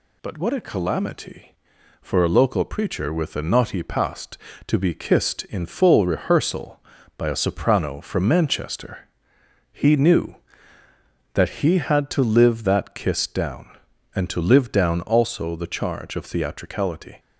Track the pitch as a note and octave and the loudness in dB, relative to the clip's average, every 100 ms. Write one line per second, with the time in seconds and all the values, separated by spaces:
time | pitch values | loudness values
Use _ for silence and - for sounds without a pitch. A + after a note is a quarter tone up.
0 | _ _ - - F#3+ C4 - G2+ F2 C#3 | _ _ -12 -6 -4 -4 -4 -4 -2 -2
1 | G3+ - - - - _ _ _ _ _ | -4 -8 -16 -18 -20 _ _ _ _ _
2 | - F#2+ E2+ G2+ C3 G2 E2 - G#3+ - | -2 2 4 4 4 2 -2 -4 -6 -4
3 | D2+ D#2+ D#2 D#2 D#2 A#2+ A#2 F#2 - - | -4 -4 -4 -4 0 0 0 -4 -4 -4
4 | F#2 - - - - - - G#2 F#2 D#2+ | -4 -6 -16 -18 -20 -20 -4 0 0 -4
5 | - F3+ - - - G2 E2+ - F#3 C3 | 0 0 0 -8 -8 -6 -6 2 4 6
6 | F2+ D#2 - E3+ - - - - _ - | 4 -2 0 0 0 -8 -10 -18 _ -20
7 | - - D#2 C#2 F#2 - - G#2 D2+ C#2+ | -20 -6 -4 -2 -4 -2 0 0 0 -8
8 | - F#2+ G2 F3 E3 - - - - - | -4 0 2 2 2 -4 -6 -12 -14 -18
9 | _ _ _ _ _ _ _ - D3 D3 | _ _ _ _ _ _ _ 0 4 6
10 | D3+ D3+ F#2+ - _ _ - - _ _ | 6 4 2 -12 _ _ -20 -20 _ _
11 | _ _ _ - F#2 - D3 F#3 C3+ D3 | _ _ _ 0 0 2 2 2 2 0
12 | C#3+ - A#2+ A2 A#2+ A#2 G#2 G2 - - | 0 0 4 6 6 4 0 0 -2 -6
13 | - F2+ - F#2 D#2 C2 - - _ _ | -4 -2 -4 -4 -4 -6 -18 -20 _ _
14 | _ - F2+ - E2+ C3+ B2 G2+ F2 E2+ | _ -4 -2 -2 4 4 4 0 2 -2
15 | - A#2 A#2 - E2 E2 E2+ - F#2+ E2+ | 0 0 0 -4 -6 -6 -6 -6 -6 -6
16 | - F2 - F2 D2 - - - G2 D#2 | -8 -8 -6 -4 -4 -6 -10 -4 -4 -4
17 | - - _ | -14 -20 _